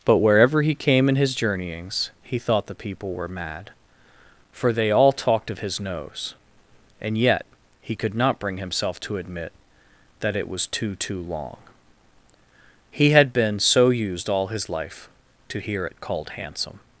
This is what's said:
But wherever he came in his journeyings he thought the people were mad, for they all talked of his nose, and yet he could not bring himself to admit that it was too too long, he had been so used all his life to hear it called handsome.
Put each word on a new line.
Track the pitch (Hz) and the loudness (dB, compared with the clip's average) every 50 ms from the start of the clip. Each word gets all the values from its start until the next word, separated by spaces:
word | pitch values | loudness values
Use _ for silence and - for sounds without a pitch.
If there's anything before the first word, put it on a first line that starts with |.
| _ | _
But | - 113 | 4 4
wherever | 90 101 110 104 107 117 131 151 151 | 6 6 6 8 8 6 6 6 2
he | 147 156 147 | 2 2 0
came | - - 147 135 131 131 | 0 2 2 4 4 4
in | 139 135 | 4 4
his | 139 139 135 127 | 2 0 0 0
journeyings | - 117 107 98 92 90 87 82 85 85 95 - - - - _ _ | -2 -2 -2 -2 -2 -6 -6 -8 -10 -10 -8 -6 -6 -6 -8 _ _
he | _ - 127 117 | _ -6 -6 -4
thought | - - 113 104 - | -2 0 0 0 -2
the | - 95 | -4 -14
people | - - 104 95 - - 98 90 | -10 -8 -10 -8 -8 -8 -8 -6
were | 90 87 | -6 -6
mad, | 87 92 90 85 78 78 80 101 - - _ _ _ _ _ _ _ _ - - - _ _ _ _ _ | -8 -6 -8 -8 -8 -10 -12 -14 -18 -20 _ _ _ _ _ _ _ _ -20 -20 -20 _ _ _ _ _
for | - - 123 | -2 0 0
they | 110 110 110 107 | 2 2 0 2
all | 107 113 135 139 | 4 6 6 6
talked | 131 - - 127 113 110 - - | 4 2 0 0 0 0 0 -6
of | 104 - | -8 -6
his | - 98 90 - | -6 -6 -6 -6
nose, | 101 95 90 78 71 - - - - - - _ _ _ _ _ _ _ _ - _ _ _ _ | -6 -6 -6 -6 -8 -10 -12 -12 -12 -12 -14 _ _ _ _ _ _ _ _ -20 _ _ _ _
and | - 107 110 | -6 -4 0
yet | 110 120 123 104 85 - _ _ _ _ _ _ _ _ | 2 4 4 2 2 -2 _ _ _ _ _ _ _ _
he | - 113 | -8 -6
could | - - 110 98 | -4 -4 -4 -2
not | 113 123 135 123 _ | 0 0 0 0 _
bring | - 101 95 | -4 -6 -4
himself | 92 98 92 - - - 95 87 - | -6 -8 -6 -4 -4 -4 -4 -6 -6
to | - - 107 | -8 -8 -6
admit | 95 85 90 90 85 82 - _ _ _ _ _ _ _ _ _ _ _ _ _ _ | -6 -6 -8 -8 -8 -8 -10 _ _ _ _ _ _ _ _ _ _ _ _ _ _
that | - 107 101 | -6 -4 -2
it | 101 - - | -4 -4 -4
was | 92 90 - | -6 -8 -6
too | - - - 117 104 98 | -6 -6 -4 -4 -4 -4
too | - - - 101 92 85 | -6 -6 -6 -6 -6 -6
long, | 87 85 78 71 58 - - - - _ _ _ _ _ _ _ _ _ _ _ _ _ _ _ _ _ _ _ - _ _ _ _ | -6 -6 -8 -8 -10 -14 -18 -20 -20 _ _ _ _ _ _ _ _ _ _ _ _ _ _ _ _ _ _ _ -20 _ _ _ _
he | - - 147 147 | 0 2 4 6
had | 151 151 143 131 123 | 8 6 6 6 2
been | 123 113 107 104 101 | 0 2 2 0 0
so | - - - 131 123 127 | 0 2 6 6 6 6
used | 127 120 110 98 90 85 - 107 | 4 2 0 -2 -4 -4 -2 -2
all | 101 95 95 | 0 0 0
his | 95 110 104 - - | -2 -4 -6 -6 -6
life | 90 80 76 76 - - - - _ _ _ _ _ _ _ _ | -6 -6 -6 -8 -12 -18 -20 -20 _ _ _ _ _ _ _ _
to | - 107 | -10 -8
hear | - 107 104 95 90 | -6 -4 -4 -4 -4
it | - - _ | -6 -8 _
called | - - 98 80 76 - - | -6 -6 -4 -4 -6 -8 -12
handsome. | - 98 76 - - - - - - _ _ _ _ | -12 -12 -12 -8 -10 -10 -10 -10 -20 _ _ _ _